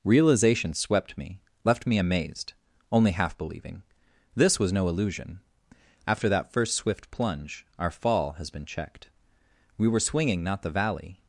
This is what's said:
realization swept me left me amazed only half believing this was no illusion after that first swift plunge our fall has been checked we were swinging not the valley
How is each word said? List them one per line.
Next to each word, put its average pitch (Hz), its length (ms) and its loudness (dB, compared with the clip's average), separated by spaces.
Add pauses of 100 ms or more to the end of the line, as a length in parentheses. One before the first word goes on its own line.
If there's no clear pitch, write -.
realization 117 680 4
swept - 420 -2
me 92 260 -12 (220)
left 117 220 0
me 110 140 2
amazed 87 540 -2 (380)
only 113 200 4
half 85 260 -4
believing 80 460 -10 (520)
this 139 240 4
was 95 140 0
no 95 160 2
illusion 90 520 -4 (680)
after 110 220 0
that 95 240 0
first 117 220 -2
swift - 360 -4
plunge 78 540 -6 (120)
our 85 140 -2
fall 92 420 0
has 78 160 -10
been 73 140 -10
checked - 460 -12 (680)
we 110 120 4
were 110 100 2
swinging 120 420 0
not 98 200 -4
the - 80 -4
valley 95 480 -4 (100)